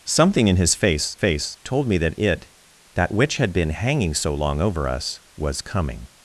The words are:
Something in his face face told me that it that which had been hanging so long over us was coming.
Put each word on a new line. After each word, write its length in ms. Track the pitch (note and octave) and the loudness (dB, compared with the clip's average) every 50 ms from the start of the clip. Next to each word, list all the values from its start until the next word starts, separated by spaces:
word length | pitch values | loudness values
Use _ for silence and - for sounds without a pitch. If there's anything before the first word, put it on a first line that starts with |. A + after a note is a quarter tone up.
| _ | _
Something 440 | - - - D#3 G3 G3+ D#3 A#2 | -2 2 4 4 4 4 4 4
in 80 | G2+ F#2 | 4 4
his 200 | F#2 F2 - - | 4 4 2 2
face 420 | - - G2+ D#2 D2 - - - | 2 2 2 2 2 -2 -6 -4
face 420 | - - G2+ D#2 D2 - - - - - | -2 0 0 0 0 -4 -8 -12 -14 -10
told 240 | - B2+ C#3 C#3+ | -4 -2 -2 0
me 100 | A#2+ G2 E2+ | 0 0 2
that 180 | D#2+ D#2+ - | 0 0 0
it 300 | - G#2+ G2+ E2 - - - - - - _ _ _ _ _ _ | 0 0 0 0 0 -4 -20 -20 -20 -20 _ _ _ _ _ _
that 160 | - F2+ - | -2 -2 0
which 260 | - G2+ C3 D#3 - | 2 0 0 0 2
had 160 | - C3 G2+ F2 | -2 -2 0 0
been 160 | F#2+ E2+ D#2 | 0 0 0
hanging 440 | D#2 E2+ G2 B2 D3+ D3+ G2+ D#2+ D2 | -2 -2 -2 -2 0 0 0 0 -2
so 200 | - - D#2+ D2 | -2 -2 -2 -2
long 280 | C#2+ D2+ D2 C#2+ D2 | 0 0 0 0 0
over 260 | F2+ G#2+ F2+ D#2+ C#2+ | 0 0 -2 -2 -4
us 340 | C2 B1+ B1 - - - - - - - | -4 -4 -4 -6 -8 -10 -12 -18 -20 -10
was 240 | - D2+ D2 C#2 - | -6 -4 -4 -4 -6
coming. 460 | - - - G2 E2 C2+ - - A#1+ - _ _ | -10 -6 -4 -2 -2 -2 -6 -10 -14 -18 _ _